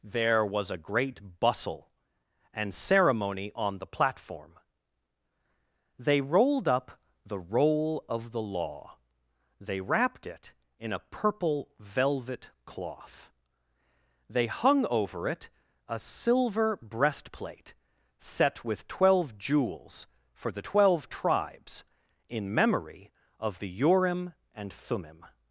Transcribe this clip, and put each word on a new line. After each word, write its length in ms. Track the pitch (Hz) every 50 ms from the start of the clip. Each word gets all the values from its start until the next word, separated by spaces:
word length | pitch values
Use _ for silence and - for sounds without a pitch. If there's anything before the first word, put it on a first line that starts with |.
| -
There 400 | 107 107 120 113 113 113 113 107
was 280 | 101 98 104 101 92
a 80 | 95 85
great 600 | 78 - 101 120 135 135 123 - 101 98 87 _
bustle 520 | 120 117 113 - - 98 80 71 - _ _ _ _ _ _ _ _ _ _ _ _ _ _
and 200 | 107 107 101 -
ceremony 760 | - - - 190 196 185 151 120 110 104 98 98 95 98 104 _
on 240 | 120 110 101 98
the 80 | 92 95
platform; 720 | - - - 151 131 - - - - 87 78 76 76 85 - _ _ _ _ _ _ _ _ _ _ _ _ _ _ _ _ _ _ _ _ _ _ _ _ _ _ _ -
they 220 | 120 147 143 143
rolled 460 | 135 139 156 185 240 285 294 269 185
up 320 | 160 123 131 - - - _ _ _ _ _ _
the 140 | - 104
Roll 640 | 95 87 82 107 123 143 156 156 151 156 156 160 151 _ -
of 220 | 120 113 113 117
the 100 | 110 117
Law; 560 | 110 101 98 87 82 76 73 71 - - - _ _ _ _ _ _ _ _ _ _ _ _ _
they 200 | 101 107 98 95
wrapped 460 | 95 104 151 202 247 254 - - -
it 280 | 98 85 - - - _ _ _ _ _ _
in 120 | 113 113
a 60 | 101
purple 760 | 90 _ _ - - - 214 208 - 180 160 147 143 - _ _
velvet 720 | - 107 101 - 131 131 139 143 135 120 123 127 - - - _ _ _
cloth; 640 | - - - 90 82 73 76 - - - - - - _ _ _ _ _ _ _ _ _ _ _ _ _ _ _ _ _ _ _
they 200 | _ 110 123 120
hung 400 | 110 - - - 262 285 285 240
over 420 | 165 127 113 104 95 - 87 87 113
it 200 | 165 _ - - _ _ _ _ _ _ _
a 120 | - 117 113
silver 800 | - - - - - 233 240 254 254 233 190 214 220 220 208
breastplate 1000 | - - 101 110 113 135 151 143 - - - - - 104 82 - - _ - - _ _ _ _ _ _ _ _
set 460 | _ - - - - 156 143 - - -
with 240 | 117 104 - -
twelve 500 | - - - 185 190 190 185 170 131 110
jewels 720 | 101 - - 143 151 131 98 82 71 62 - - - - _ _ _ _ _ _
for 200 | - - 120 92
the 100 | 101
Twelve 480 | 104 - - 208 202 196 180 156 - -
Tribes 760 | - - - 180 - 104 80 73 - - _ - - - - _ _ _ _ _ _ _ _ _
in 240 | 131 110 101 98
memory 580 | 104 143 202 240 185 107 80 78 78 87 98 - _ _ _ _ _ _
of 200 | 110 110 92 -
the 80 | 104 95
Urim 680 | 90 98 131 160 185 190 185 180 175 180 180 180 - _ _ _ _
and 160 | 214 208 196
Thummim. 540 | - - - - 123 104 82 78 80 82 - - _ _ _ _